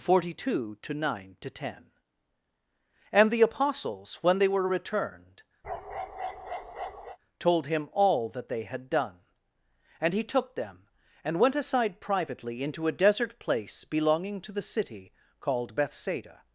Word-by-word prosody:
Forty 180 +6 +2
two 110 - -2
to 150 - -4
nine 115 -12 -4
to - - -8
ten - - -9 1.2
And 210 +2 +8
the 230 0 +5
apostles, 225 - +1
when 180 +2 +5
they 200 - +6
were 195 -1 +1
returned, 175 - -3 2.0
told 170 -4 +3
him 155 -1 -2
all 190 - +4
that 125 +2 -10
they 110 - -3
had 130 +1 -10
done. 100 -10 -1 0.8
And 165 +2 +1
he 210 +3 +1
took 255 +2 0
them, 95 -3 -8 0.4
and 160 +3 -2
went 270 +2 +6
aside 250 -8 +3
privately 135 - -3
into 155 +3 -2
a 160 - -2
desert 210 +4 +4
place 105 - -1
belonging 160 +6 0
to 205 - -5
the 205 - -3
city 110 - -1 0.3
called 120 -4 -2
Bethsaida. 145 +3 -2
165 Hz, 140 wpm, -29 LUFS, 125-205 Hz, 2.0 s, And